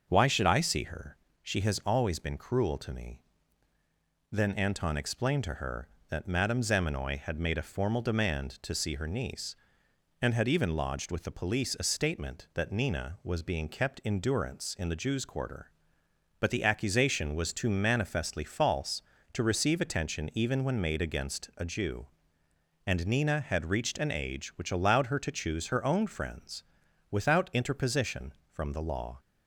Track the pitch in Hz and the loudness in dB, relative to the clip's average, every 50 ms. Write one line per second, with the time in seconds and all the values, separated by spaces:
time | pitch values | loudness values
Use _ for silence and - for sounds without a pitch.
0 | _ _ 92 95 123 139 - - 104 85 92 139 165 - - 71 - - 85 82 | _ _ 6 8 8 8 4 6 6 6 6 6 4 2 0 0 -2 -4 -8 -10
1 | - 73 - _ _ _ _ _ _ - - 113 95 107 95 - - 98 107 120 | -10 -12 -16 _ _ _ _ _ _ -4 -2 0 2 2 0 0 0 2 2 2
2 | 123 101 82 - - 73 73 71 - - 95 90 - 78 73 67 - - 67 62 | 2 2 0 -2 -4 -6 -6 -6 -4 -2 0 2 2 2 0 -4 -6 -8 -8 -8
3 | 60 58 58 - _ _ _ _ _ _ _ _ _ _ _ _ _ _ _ _ | -10 -12 -14 -16 _ _ _ _ _ _ _ _ _ _ _ _ _ _ _ _
4 | _ _ _ _ _ _ - 104 107 101 95 - 95 98 98 - - 82 76 73 | _ _ _ _ _ _ 2 2 2 2 4 2 2 2 2 0 0 0 0 0
5 | 73 - - - 120 131 143 143 120 87 67 - 67 64 60 58 - - - _ | -2 -4 -4 0 0 2 2 2 0 -2 -4 -4 -4 -6 -6 -6 -8 -12 -18 _
6 | _ _ - 76 - - 90 87 98 104 120 127 117 104 110 95 90 78 71 65 | _ _ -6 -4 -2 0 2 2 2 4 2 0 2 2 2 4 4 2 0 0
7 | 67 69 71 71 - - 80 76 85 82 80 76 76 - - - 98 104 113 120 | -2 -2 -4 -4 -4 -6 -4 0 0 0 0 0 -2 -4 -4 -2 0 0 0 0
8 | 113 120 110 110 110 95 76 69 69 65 - - - - 85 - - 82 73 69 | 0 0 2 2 2 2 0 0 -4 -6 -10 -10 -8 -6 -4 -2 -2 -2 -2 -4
9 | 78 80 90 123 127 90 - - - - - _ _ _ _ _ _ _ _ _ | -4 -4 -2 -4 -4 -6 -6 -8 -10 -12 -12 _ _ _ _ _ _ _ _ _
10 | _ _ _ _ 120 120 117 117 110 117 151 180 135 87 80 78 69 65 69 71 | _ _ _ _ 0 2 4 4 2 4 4 4 2 2 2 0 0 0 -2 -4
11 | - - 87 82 - - - - 92 87 110 135 127 - - - - - - - | -4 -4 -6 -4 -4 -8 -6 -4 -2 0 0 0 0 -2 -4 -2 -2 -2 0 0
12 | 151 156 - - 73 65 64 - - _ _ - 80 - 98 104 135 135 90 67 | 0 -2 -2 -4 -6 -8 -8 -10 -18 _ _ -4 -2 -2 0 0 0 2 0 0
13 | 62 67 87 - _ 95 90 85 80 - 90 80 78 76 - - 127 139 - - | -2 -6 -10 -10 _ -4 -4 -2 -2 -2 -2 -2 -2 -4 -2 -2 -2 -2 -2 -4
14 | _ 110 104 95 90 123 139 113 71 64 65 - - - - - 90 85 82 80 | _ -2 -2 0 0 0 0 0 -2 -2 -6 -8 -8 -8 -6 -2 -2 -2 -2 0
15 | - 135 139 135 - - - 76 64 - 67 - - - _ _ _ _ _ _ | -2 -2 -2 -2 -4 -6 -6 -6 -6 -6 -6 -12 -14 -16 _ _ _ _ _ _
16 | _ _ _ _ _ _ _ _ - 107 - - 110 107 107 - - 101 92 123 | _ _ _ _ _ _ _ _ 0 0 2 2 2 2 2 2 0 2 4 4
17 | 131 135 - - 80 73 73 82 82 - - - - 120 101 98 101 110 120 120 | 4 4 2 -2 -2 -2 0 0 -2 -2 -2 0 0 2 2 4 4 2 2 2
18 | 95 - - 82 78 - - 78 76 - - - 156 131 82 69 71 - - - | 0 0 -2 -2 -2 -2 -4 -6 -8 -8 0 2 2 2 2 0 -2 -4 -6 -6
19 | _ _ _ _ _ _ - - 113 113 104 - - 147 160 170 180 - - 92 | _ _ _ _ _ _ -4 0 2 2 2 4 2 2 2 2 0 -2 0 -2
20 | 78 76 - - 76 - - 113 117 117 135 135 131 131 131 113 90 78 78 78 | -2 -2 -2 -4 -4 -2 0 0 0 2 2 0 0 0 0 2 2 2 2 2
21 | 87 80 82 73 67 69 - - - - _ - 87 82 - 107 101 78 62 60 | 0 0 0 -2 -2 -2 -6 -8 -10 -12 _ -8 -6 -4 -2 -2 -2 -2 -2 -6
22 | 57 - _ _ _ _ _ _ _ _ _ _ _ _ _ _ _ 101 90 87 | -10 -14 _ _ _ _ _ _ _ _ _ _ _ _ _ _ _ 0 0 2
23 | 85 98 117 139 151 151 147 151 - - 101 85 76 80 95 117 - - - - | 2 2 2 2 4 2 2 0 0 0 0 0 2 2 0 0 0 -2 -2 -2
24 | 151 151 - 76 67 65 67 69 - - - - 92 - 101 90 92 101 113 131 | -2 -2 0 -2 -4 -4 -6 -6 -8 -10 -10 -8 -4 -2 0 2 4 6 6 4
25 | 139 113 127 143 - 147 - - - 82 78 82 - - 127 123 113 131 160 196 | 4 2 -2 -4 -4 -4 -6 -4 -2 -2 -2 -2 -2 -2 -2 0 0 2 2 2
26 | 220 202 - - 69 62 58 - - - - - _ _ _ _ _ _ _ _ | 0 -2 -4 -6 -6 -6 -6 -12 -14 -14 -14 -14 _ _ _ _ _ _ _ _
27 | _ _ - 104 - 143 151 180 180 - - 123 123 - 131 - 139 123 120 151 | _ _ -2 0 4 4 4 4 2 2 0 0 0 0 -2 0 -2 0 2 0
28 | 113 - - - 64 69 - _ _ _ _ - 78 71 69 78 80 80 69 62 | 0 0 -4 -8 -10 -10 -14 _ _ _ _ -4 -4 -2 -2 -2 -2 -2 -2 -4
29 | 60 60 62 64 _ _ _ _ _ | -4 -8 -10 -14 _ _ _ _ _